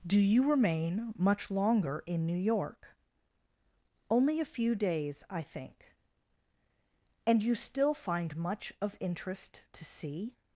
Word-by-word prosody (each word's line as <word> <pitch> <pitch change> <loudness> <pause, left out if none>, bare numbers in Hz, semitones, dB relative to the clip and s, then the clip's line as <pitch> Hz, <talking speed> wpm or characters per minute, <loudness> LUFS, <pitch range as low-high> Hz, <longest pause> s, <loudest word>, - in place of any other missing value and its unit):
Do 200 +4 +5
you 225 +8 +6
remain 210 - +2
much 200 +2 +2
longer 195 -7 +2
in 170 -1 -2
New 170 +1 -1
York?" 215 +5 -2 1.1
"Only 270 +7 +4
a 320 - 0
few 235 -3 0
days, 160 -9 -2
I 175 -4 -4
think." 130 -3 -13 1.3
"And 230 -2 +5
you 240 +1 +2
still 275 +6 +1
find 175 - -3
much 175 +6 -4
of 205 0 -3
interest 185 +2 -6
to 165 - -8
see?" 165 - -6
200 Hz, 130 wpm, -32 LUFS, 170-230 Hz, 1.3 s, you